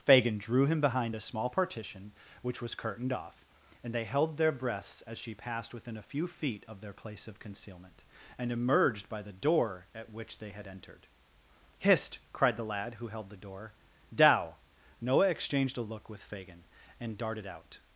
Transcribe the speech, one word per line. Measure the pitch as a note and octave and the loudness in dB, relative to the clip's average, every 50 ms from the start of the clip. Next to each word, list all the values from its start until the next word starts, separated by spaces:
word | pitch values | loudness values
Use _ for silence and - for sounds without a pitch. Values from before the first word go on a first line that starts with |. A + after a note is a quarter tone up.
| _ | _
Fagin | - C3+ C3 A#2 A#2 G#2+ | 10 10 10 10 6 0
drew | G#2 G2 A2+ A#2+ C3 C#3 | 0 0 2 4 4 6
him | C#3+ D#3+ D#3 | 4 4 4
behind | C#3+ C3+ A#2+ C3 A#2 A2+ A2+ | 2 2 2 2 0 0 -4
a | A2 | -6
small | - - - A2 A2+ B2 | -6 -4 -4 -2 -2 0
partition | - F#3+ F3+ - - A#2 G#2 - - F#2+ F#2+ G#2 - - - - - - - | 0 0 0 0 -2 -8 -8 -10 -12 -12 -14 -14 -16 -18 -20 -20 -20 -6 -4
which | B2 A#2+ - | -4 -4 -4
was | A#2+ A#2 - | -6 -6 -6
curtained | - - A2+ G2 A2+ B2 C3 B2+ | -4 -4 -4 -4 -2 -2 -2 -2
off, | F#2 D#2+ F2 - - - _ - _ _ - - - - | -4 -6 -10 -14 -20 -20 _ -20 _ _ -20 -20 -10 -8
and | A#2+ A#2 | -4 -2
they | A#2 A2+ | -2 -2
held | G#2 A#2+ C#3+ D#3 D#3+ D3+ | 0 2 2 2 2 2
their | C#3+ D#3+ D#3+ | 2 2 2
breaths | C#3+ B2+ C3 B2 G#2+ G2 G2 - - - - | 2 0 -2 -2 -2 -2 -6 -10 -12 -12 -10
as | A2+ A#2 - | -10 -10 -8
she | - A#2 G#2+ | -8 -10 -10
passed | - - A#2+ A#2 A#2 A2+ - - | -8 -6 -6 -6 -4 -6 -6 -12
within | A2+ - A#2+ A2 | -10 -10 -10 -10
a | A2 | -10
few | - - - C#3+ E3+ | -10 -6 -4 -4 -4
feet | F3+ - - D#3 C3+ G#2+ G2+ - | -4 -4 -4 -2 -2 -2 -4 -10
of | - A2 F#2+ | -14 -14 -12
their | G#2 G#2 | -12 -12
place | G2 - - A2 G#2+ G#2 - | -12 -10 -10 -10 -10 -10 -12
of | A2+ G2+ - | -12 -14 -12
concealment, | - G#2+ G2 - - G#2 F#2 F2 F#2 F#2 - - - - - - - - - - | -12 -12 -10 -10 -12 -14 -14 -14 -16 -20 -20 -20 -20 -20 -20 -20 -20 -18 -8 -6
and | B2 A#2+ | -4 -2
emerged | A#2+ A#2 A#2+ B2 C#3 F3+ F3+ C#3 A2 G2+ - - | 0 0 2 4 4 6 6 4 2 0 -8 -8
by | A#2 G#2+ | -8 -8
the | G#2 G2+ | -8 -10
door | F#2 F#2 - D3 E3+ D#3 B2 G#2+ F#2 F2+ - - - | -12 0 2 4 4 4 4 2 -2 -10 -14 -14 -12
at | A2+ A2+ - | -12 -12 -10
which | G#2+ A2+ A2+ - - - | -10 -10 -10 -10 -10 -10
they | G#2+ G#2 | -10 -10
had | F#2 G#2 G2 | -10 -10 -10
entered. | G2 F#2+ F#2+ - - F2+ - - _ _ _ _ _ _ _ _ _ - _ - - - _ | -10 -12 -12 -14 -16 -18 -20 -20 _ _ _ _ _ _ _ _ _ -20 _ -20 -20 -18 _
"Hist!" | - G3 F#3+ - - - - - - _ | 6 6 6 6 4 -6 -10 -12 -14 _
cried | - - C#3 B2+ A2+ | 2 4 4 4 4
the | A2 A2+ | 2 -4
lad | G#2+ G#2 G2+ G2+ A#2+ A#2 | -2 -2 -2 -2 -4 -6
who | G#2 A#2+ G#2+ | -8 -8 -8
held | G#2+ A2+ G#2 G2 | -6 -8 -8 -10
the | G#2 | -12
door. | F#2 G2 G2+ F#2+ F#2+ G#2+ A2+ - _ _ _ _ - - - A#2 | -14 -12 -12 -12 -10 -12 -14 -16 _ _ _ _ -20 -18 -8 4
"Dow." | G#2+ D3+ D3+ B2+ G#2 F2 D#2+ E2+ - - _ _ _ - - - _ | 8 8 8 8 6 2 -6 -10 -16 -20 _ _ _ -20 -20 -12 _
Noah | A#2 B2 C3 D#3 G3 F#3+ | 0 4 4 6 6 4
exchanged | E3 - - - C#3+ C#3 C3+ C3 - | 2 -2 -4 0 2 2 2 2 0
a | C3 | -4
look | A#2 G#2 A2 G#2+ - - | -4 -4 -6 -10 -10 -14
with | G#2+ G2 | -14 -14
Fagin, | - - G#2+ G2 F#2+ F2 F2 F2 F2 _ - - - - - - | -10 -10 -10 -10 -10 -12 -16 -20 -20 _ -20 -20 -20 -20 -14 -8
and | B2 A2+ A2 | -8 -8 -4
darted | G2+ A#2+ A2 A2+ G#2+ G2 | -4 -4 -4 -4 -6 -6
out. | G2 F2 D#2+ - - - - _ _ _ | -8 -10 -10 -14 -18 -20 -20 _ _ _